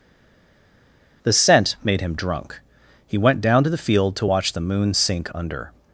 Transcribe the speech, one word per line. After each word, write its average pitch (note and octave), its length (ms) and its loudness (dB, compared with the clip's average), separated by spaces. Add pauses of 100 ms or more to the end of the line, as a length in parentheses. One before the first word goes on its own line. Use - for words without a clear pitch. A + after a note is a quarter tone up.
(1200)
The A2+ 100 0
scent B2+ 500 4
made G2 180 0
him F2 140 -4
drunk. E2 480 -6 (440)
He G#2+ 120 -4
went A2+ 240 2
down A#2+ 240 2
to D#3+ 40 -2
the E3 80 -4
field G2 400 2
to A2 80 -4
watch F#2+ 300 0
the E2+ 80 -6
moon G2 320 -2
sink F2+ 420 -4
under. D2+ 380 -8 (220)